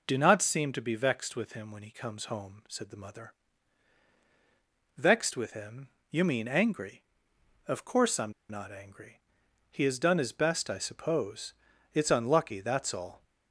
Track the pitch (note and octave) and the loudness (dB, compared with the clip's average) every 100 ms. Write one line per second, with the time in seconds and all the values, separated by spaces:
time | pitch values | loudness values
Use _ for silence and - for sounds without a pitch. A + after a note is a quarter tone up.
0 | - C3+ D#3 G3 - D#3+ D3 B2 A#2 A2 | 0 4 6 6 4 0 -2 -2 -4 0
1 | C3 A#2+ - B2 G#2+ A#2 G#2+ G#2 G#2+ - | 2 0 -4 -8 -8 -10 -12 -14 -16 -10
2 | A#2+ G#2+ - A2 G2 G2+ _ - G#2+ G#2 | -10 -8 -8 -8 -8 -16 _ -12 -10 -12
3 | G2 A2+ A2+ _ _ _ _ _ _ _ | -14 -14 -18 _ _ _ _ _ _ _
4 | _ _ _ _ _ _ _ _ _ - | _ _ _ _ _ _ _ _ _ 0
5 | D3+ A3+ - - G#2+ A2 G#2 A#2+ C#3 _ | 4 4 2 -4 -6 -8 -12 -14 -18 _
6 | _ D3 F3+ A#2+ A2 D3 A3+ F#3 G2 - | _ 2 2 2 2 2 2 0 -8 -12
7 | _ _ _ _ _ _ - C3 - B3+ | _ _ _ _ _ _ -6 -4 0 2
8 | A#3+ - A2 G#2 - G#2 G2+ G2 G2 - | 2 2 -4 -8 -12 -12 -10 -14 -16 -20
9 | - - _ _ _ _ _ - C#3 B2+ | -20 -20 _ _ _ _ _ 0 2 4
10 | E3+ F3+ A#2+ - D#3 E3 - G2 - - | 4 4 0 0 0 0 -4 -6 -6 -6
11 | - D#3+ G2+ - - _ _ _ _ D#3 | 0 0 -2 -8 -14 _ _ _ _ -2
12 | D3+ C3+ A#2 D#3+ - G2+ G#2+ C3 - G2 | 4 2 6 2 2 -6 -2 -2 -2 -6
13 | F2+ - _ _ _ | -8 -14 _ _ _